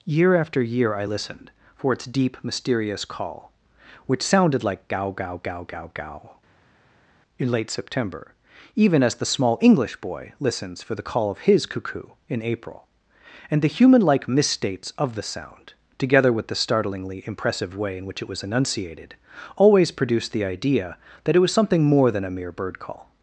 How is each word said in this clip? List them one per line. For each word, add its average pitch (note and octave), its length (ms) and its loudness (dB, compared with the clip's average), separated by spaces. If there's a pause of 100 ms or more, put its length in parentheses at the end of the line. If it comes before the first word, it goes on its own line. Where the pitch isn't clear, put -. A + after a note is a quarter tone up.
Year F3 300 4
after D3+ 280 0
year A#2 320 0
I G2+ 100 -4
listened - 480 -8 (240)
for C3+ 160 -2
its - 140 -4
deep B2+ 360 -2
mysterious A2 600 -4
call, - 480 -10 (560)
which C3 160 0
sounded D#3+ 400 4
like G2 240 -4
gow G2 240 -4
gow F2+ 320 -10
gow F2+ 240 -8
gow E2 260 -14
gow, D2 380 -14 (1040)
in B2+ 140 -2
late A2+ 180 -2
September, - 680 -8 (420)
even F3 260 4
as A#2 120 2
the - 100 -6
small A#2 360 0
English F3 360 4
boy D2+ 420 -12
listens G#2 420 -6
for - 140 -8
the - 80 -10
call G#2+ 280 -2
of F#2 80 -8
his G3 280 4
cuckoo, - 440 -10 (180)
in B2 120 -4
April; - 460 -8 (640)
and D3+ 100 2
the D3+ 140 0
human B3+ 260 8
like C#3+ 260 2
misstates A#2 680 -2
of B2+ 180 -4
the G#2 80 -6
sound, - 500 -14 (260)
together C3 320 4
with A2 160 -2
the G#2+ 80 -8
startlingly G2 720 -4
impressive G2+ 500 -6
way G2 200 -4
in F#2 80 -12
which F#2+ 180 -10
it A2 60 -10
was G2 160 -10
enunciated, G2+ 720 -4 (400)
always G3 340 6
produced A#2 400 -2
the G#2 140 -2
idea F#2 520 -2 (280)
that D#3 100 0
it F3+ 80 6
was F3 100 0
something F#3+ 300 4
more C#3+ 260 6
than G#2 140 -2
a F#2 80 -6
mere F2+ 220 -8
bird F#2 260 -8
call. - 320 -16 (120)